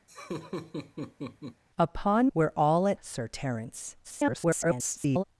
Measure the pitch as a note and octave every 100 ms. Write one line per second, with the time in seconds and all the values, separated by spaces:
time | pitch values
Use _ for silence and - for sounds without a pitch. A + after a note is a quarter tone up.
0 | _ - - E3 - F3 - D#3 - -
1 | B2 _ C3 - C#3+ - _ - E3 -
2 | G3+ G#3+ C4 D#3+ D#3 - D3+ E3 G3 -
3 | - - A#2 - C#3 A2+ A2+ - - -
4 | - - D4 B2+ E3+ D#3+ E3 B2 - -
5 | D3 C3 G3